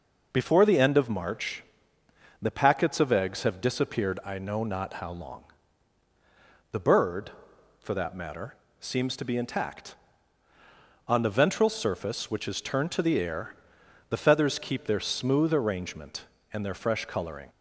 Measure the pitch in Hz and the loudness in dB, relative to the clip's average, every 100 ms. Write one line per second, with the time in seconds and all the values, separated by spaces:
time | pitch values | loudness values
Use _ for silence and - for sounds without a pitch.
0 | _ _ _ 127 - 165 208 165 135 143 | _ _ _ -2 4 6 8 6 6 4
1 | 123 98 87 - - - - _ _ _ | 2 -4 -4 -6 -8 -10 -16 _ _ _
2 | _ _ - _ 110 - 139 151 165 - | _ _ -20 _ -4 4 4 4 0 2
3 | 139 107 95 98 120 92 120 - - - | 2 4 2 -2 -2 0 -2 0 -2 0
4 | 98 92 101 98 98 107 113 95 92 - | 0 -2 -6 -8 -4 -4 -4 -4 -6 -8
5 | 87 87 71 62 - _ _ _ _ _ | -10 -10 -12 -14 -18 _ _ _ _ _
6 | _ _ _ _ - _ _ 107 107 196 | _ _ _ _ -20 _ _ -2 4 4
7 | 101 90 - - - _ _ _ - 95 | 4 -4 -10 -18 -20 _ _ _ -6 -4
8 | 85 92 82 78 117 - _ _ - 127 | -4 -6 -10 -10 -12 -14 _ _ -6 -4
9 | 127 - 131 120 120 - 71 - - - | -4 -6 -4 -4 -4 -6 -6 -10 -20 -20
10 | _ _ _ _ _ _ - - _ _ | _ _ _ _ _ _ -20 -20 _ _
11 | - 120 113 101 151 - 220 - 107 90 | 0 0 2 4 2 4 0 0 -4 -2
12 | 101 - - 107 - 98 - 135 165 - | -6 -8 -6 -6 -4 -8 -4 -4 -2 -2
13 | 165 135 87 80 113 - _ _ - - | 0 0 0 -4 -8 -16 _ _ -20 -20
14 | _ 117 - 151 147 - - 131 - 104 | _ 2 4 6 4 0 -6 -6 0 -2
15 | - - 127 139 160 151 107 92 90 80 | -2 -4 0 2 4 2 2 -2 -6 -10
16 | 71 - - _ _ 107 101 90 117 107 | -12 -14 -18 _ _ -6 -6 -2 -2 -2
17 | - 104 85 71 65 _ | -2 -6 -6 -10 -16 _